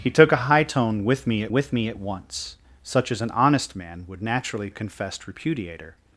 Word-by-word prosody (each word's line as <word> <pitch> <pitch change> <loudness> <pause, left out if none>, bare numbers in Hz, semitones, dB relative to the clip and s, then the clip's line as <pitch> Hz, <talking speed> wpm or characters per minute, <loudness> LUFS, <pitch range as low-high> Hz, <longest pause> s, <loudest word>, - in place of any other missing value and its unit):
He 125 - 0
took 155 +4 +8
a 135 -5 +3
high 150 +1 +7
tone 115 -8 -1
with 130 +4 0
me 110 -3 +1
at 110 - -7
with 135 +3 0
me 115 -2 0
at 110 - -9
once, 95 -2 -8 0.3
such 130 - 0
as 115 - -3
an 115 -1 -4
honest 140 -5 +3
man 90 -1 -12
would 95 +1 -15
naturally 115 -3 -3
a - - -14
confessed 95 -3 -8
repudiator. 85 - -7
115 Hz, 215 wpm, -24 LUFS, 100-130 Hz, 0.3 s, took